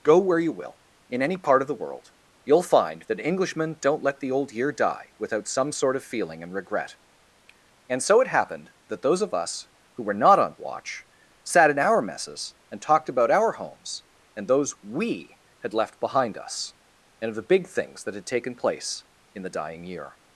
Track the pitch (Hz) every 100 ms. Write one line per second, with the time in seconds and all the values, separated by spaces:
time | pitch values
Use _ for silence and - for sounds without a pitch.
0 | 147 170 190 165 165 90 - - _ _
1 | _ 123 139 185 - 135 135 131 76 64
2 | _ _ _ _ - 156 - 139 87 82
3 | - 107 127 185 185 160 160 156 143 151
4 | 139 139 131 131 139 110 139 139 101 -
5 | - _ 107 110 104 - 139 143 135 131
6 | - 117 85 80 85 98 92 101 67 -
7 | _ _ _ _ _ _ _ _ - 127
8 | - 220 233 156 98 80 78 _ _ 107
9 | 135 180 143 92 85 - - _ _ -
10 | 107 101 156 190 95 73 69 58 - -
11 | - _ _ _ - 175 156 139 170 220
12 | 104 71 - 73 - _ _ 104 - 156
13 | - 127 117 170 220 - 85 - - -
14 | _ _ _ - 98 135 135 - - 226
15 | 226 107 - _ _ _ - 107 104 _
16 | 113 135 120 - - - - _ _ _
17 | _ _ 113 110 107 190 180 - 67 -
18 | - 101 - 123 127 120 113 80 - -
19 | _ _ _ 101 92 87 78 82 87 87
20 | 69 - _